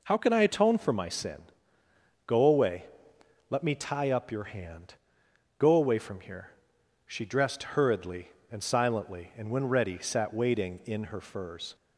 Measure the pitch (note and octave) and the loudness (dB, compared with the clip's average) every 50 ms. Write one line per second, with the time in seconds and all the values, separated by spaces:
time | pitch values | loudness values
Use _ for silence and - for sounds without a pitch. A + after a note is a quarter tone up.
0 | _ - G3+ G#3+ - A#3+ A3+ A3+ G#3+ G#3 - - G3+ A3+ A#3 G#3+ - - A#2+ G2+ | _ 0 0 2 4 4 6 6 4 4 6 4 4 4 4 2 2 0 0 0
1 | F2 E2+ - - - F#2 D2 D2 - - _ _ _ _ _ _ _ _ _ _ | -2 -4 -6 -6 -6 -8 -10 -10 -18 -20 _ _ _ _ _ _ _ _ _ _
2 | _ _ _ _ _ - A#2 A#2 C3+ D3 D3+ C#3 A#2+ F#2 F2 F2+ - - - - | _ _ _ _ _ 2 4 6 6 6 6 6 4 2 0 -6 -12 -16 -20 -20
3 | - - _ _ - _ _ _ _ _ C3 C3+ E3+ D3+ D3 C#3+ - - C#3+ C#3+ | -20 -20 _ _ -20 _ _ _ _ _ -6 -2 -2 -2 -2 -4 -4 -6 -2 -2
4 | C#3+ C#3 C3 A#2+ - - A2+ G#2 G#2 - - G2+ F2+ E2 E2 E2 F2 - - _ | 0 0 0 0 -2 -4 -8 -8 -8 -8 -10 -12 -12 -12 -14 -16 -18 -20 -20 _
5 | _ _ _ _ _ _ _ _ _ _ _ _ C#3 D3+ E3 E3 D3 C3 A#2 G#2+ | _ _ _ _ _ _ _ _ _ _ _ _ 4 6 6 6 4 2 0 0
6 | - - G2+ F#2+ - - F#2 F#2 - - _ _ _ _ _ _ _ _ _ _ | -2 -8 -14 -14 -12 -14 -14 -14 -16 -18 _ _ _ _ _ _ _ _ _ _
7 | _ - - - A2+ F#2 A#2 C3+ C#3 C3 - - - - - D3 C#3+ B2+ A2 F#2 | _ -14 -10 -10 -8 -2 0 0 0 0 -2 -10 -12 -4 0 2 2 2 2 0
8 | F2+ F2+ F2 F2+ E2+ - - _ _ _ A#2+ G2+ - - - A#2+ A#2+ B2 A#2 G#2+ | -2 -10 -10 -10 -12 -16 -20 _ _ _ -12 -10 -4 0 0 2 2 2 0 -2
9 | - - F#2+ F2 E2+ - - A#2 G#2+ G#2+ A#2 C3+ C#3 B2+ C3 B2+ A2+ G2 F2+ F2 | -4 -8 -12 -12 -12 -14 -14 -12 -8 -4 -4 -4 -2 0 2 2 2 0 -4 -8
10 | - - - A#2+ G#2+ - - A2 A#2+ B2 A#2+ G#2+ F#2+ F2+ F2+ F2+ - - G#2+ G#2+ | -8 -4 -2 -2 -2 -2 -2 0 0 2 2 0 0 -4 -6 -10 -8 -6 -6 -6
11 | G#2+ - A2 F#2+ - - - G2+ F#2 E2+ E2+ E2+ - - - _ _ _ _ | -6 -6 -10 -12 -12 -10 -10 -10 -10 -10 -12 -12 -14 -14 -16 _ _ _ _